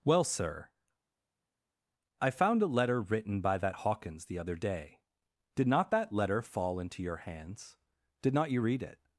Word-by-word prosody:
"Well, -, -, +6 dB
sir: -, -, -3 dB, 1.5 s
I 130 Hz, -, +4 dB
found 210 Hz, -, +4 dB
a -, -, +6 dB
letter 125 Hz, -3 st, +3 dB
written 105 Hz, -2 st, -2 dB
by 95 Hz, 0 st, +2 dB
that 95 Hz, -1 st, -1 dB
Hawkins 85 Hz, -6 st, -4 dB
the 90 Hz, -, -7 dB
other 85 Hz, 0 st, -5 dB
day; 85 Hz, -4 st, -5 dB, 0.5 s
did 135 Hz, -1 st, +2 dB
not 185 Hz, +9 st, +4 dB
that 220 Hz, -1 st, +2 dB
letter 100 Hz, +2 st, +1 dB
fall 90 Hz, -4 st, -3 dB
into 90 Hz, +1 st, -7 dB
your 85 Hz, -2 st, -5 dB
hands? 85 Hz, +5 st, -13 dB, 0.4 s
Did 135 Hz, +1 st, +2 dB
not 150 Hz, -1 st, +3 dB
you 125 Hz, -1 st, +2 dB
read 120 Hz, +2 st, +1 dB
it?" -, -, -11 dB
105 Hz, 170 wpm, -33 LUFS, 90-130 Hz, 1.5 s, Well